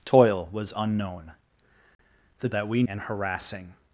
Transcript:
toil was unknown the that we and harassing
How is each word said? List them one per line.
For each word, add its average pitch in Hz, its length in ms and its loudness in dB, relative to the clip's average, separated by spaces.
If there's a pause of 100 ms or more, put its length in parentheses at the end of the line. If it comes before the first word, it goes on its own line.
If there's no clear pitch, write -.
toil 104 460 6
was 104 240 -6
unknown 101 580 -4 (1040)
the 127 100 -4
that 104 180 -2
we 117 200 2
and 98 140 -6
harassing 95 760 -6 (180)